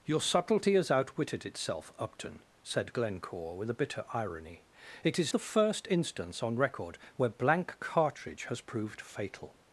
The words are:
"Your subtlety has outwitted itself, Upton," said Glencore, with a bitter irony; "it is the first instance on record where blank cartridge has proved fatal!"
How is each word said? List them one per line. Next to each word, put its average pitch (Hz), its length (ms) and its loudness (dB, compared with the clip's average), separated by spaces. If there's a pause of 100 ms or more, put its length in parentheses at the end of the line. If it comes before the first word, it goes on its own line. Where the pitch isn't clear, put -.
"Your 151 180 0
subtlety 202 520 4
has 185 160 4
outwitted 143 560 2
itself, 92 540 -6
Upton," - 440 -8 (200)
said - 300 -2
Glencore, 90 640 -4
with 107 120 -4
a 117 60 -2
bitter - 380 -4
irony; 85 540 -6 (360)
"it 165 160 2
is 160 140 2
the 240 80 2
first - 480 2
instance 123 560 0
on 117 120 0
record 117 420 0 (180)
where 123 140 2
blank 156 500 0
cartridge - 680 0
has - 160 -6
proved 107 400 -6
fatal!" - 560 -10 (140)